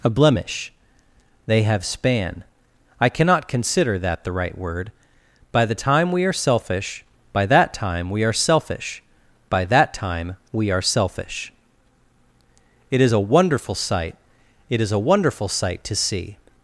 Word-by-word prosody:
A - - +4
blemish. 145 +6 +2 0.7
They 110 0 +3
have 105 -4 0
span. 95 -10 -2 0.6
I 120 - +5
cannot 160 +3 +3
consider 125 - 0
that 90 -3 -4
the - - -6
right 90 -1 -4
word. 90 +3 -7 0.6
By 115 - +4
the 115 +1 -3
time 145 +8 +2
we 180 +1 +1
are 190 - +1
selfish, 110 - -1 0.3
by 100 0 +1
that - - +6
time 85 +1 -5
we 105 +3 -1
are 115 0 +2
selfish. 155 +5 0 0.5
By 95 -1 +1
that - - +4
time 85 +1 -6
we 110 -3 -1
are 90 0 0
selfish. - - -1 1.4
It 130 - +2
is 130 -3 +5
a 110 - +4
wonderful 140 - +2
sight, - - -3 0.5
It 120 - 0
is 110 -2 -1
a 105 - +1
wonderful 195 - +2
sight - - -3
to - - -6
see. - - -2
110 Hz, 150 wpm, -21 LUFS, 95-140 Hz, 1.4 s, that